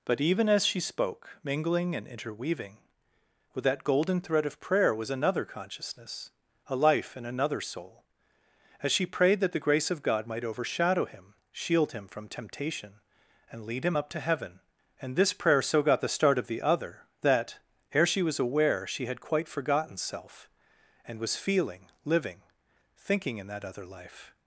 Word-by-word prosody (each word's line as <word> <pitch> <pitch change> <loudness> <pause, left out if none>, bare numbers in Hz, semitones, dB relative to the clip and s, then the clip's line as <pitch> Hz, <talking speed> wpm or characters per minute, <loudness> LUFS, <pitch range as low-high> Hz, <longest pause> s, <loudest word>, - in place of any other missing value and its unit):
But 120 +3 0
even 185 +8 +3
as 205 -1 +5
she 185 - +3
spoke, 465 - -4
mingling 165 +4 -1
and - - -6
interweaving 115 -1 -6 0.8
with - - -6
that 135 0 +1
golden 155 +6 +2
thread 160 -5 +1
of 150 0 -6
prayer 190 - +3
was 110 +4 -5
another 135 -1 +1
consciousness, - - -10 0.4
a 130 - -2
life 155 -1 +3
in 120 - -9
another 130 +5 -1
soul, - - -9 0.8
as 140 - +1
she 185 - +4
prayed 185 +3 +4
that 190 -2 +2
the - - -1
grace 150 +2 +2
of 160 -5 -3
God 110 0 0
might 115 +1 -5
overshadow 125 +11 +1
him, 95 +1 -19 0.2
shield 165 -3 +1
him 105 -4 -10
from 105 +3 -12
temptation, 120 -2 -7 0.6
and 115 -1 -12
lead 120 +7 -5
him 175 -3 +2
up 145 0 -1
to - - -6
heaven; 150 - -2 0.4
and 130 0 -7
this 195 +1 +5
prayer 140 -6 +4
so 155 -1 +4
got 145 - +4
the - - -1
start 140 -3 +4
of 125 - -1
the 115 - -5
other, - - 0 0.2
that, - - +2 0.3
ere 155 +4 +6
she 185 +3 +2
was 160 -4 0
aware, 150 +5 +2
she 130 - -4
had 125 +1 -5
quite 155 0 -1
forgotten 145 -6 -1
self, - - -7 0.6
and 115 -1 -9
was 115 0 -1
feeling, 125 - -1
living, 155 - 0 0.5
thinking 185 - -2
in 100 0 -11
that 105 0 -9
other 95 0 -10
life. 90 -1 -16
145 Hz, 175 wpm, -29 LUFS, 115-170 Hz, 0.8 s, ere